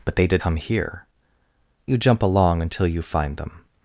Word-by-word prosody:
But - - -4
they 90 - +4
did 95 0 +1
come 85 -3 -2
here. 80 - -4 0.8
You 130 - +3
jump 115 -1 +3
along 95 -4 +3
until 90 +2 -1
you 85 -1 -3
find 75 -3 -3
them?" - - -12
90 Hz, 185 wpm, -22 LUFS, 80-95 Hz, 0.8 s, they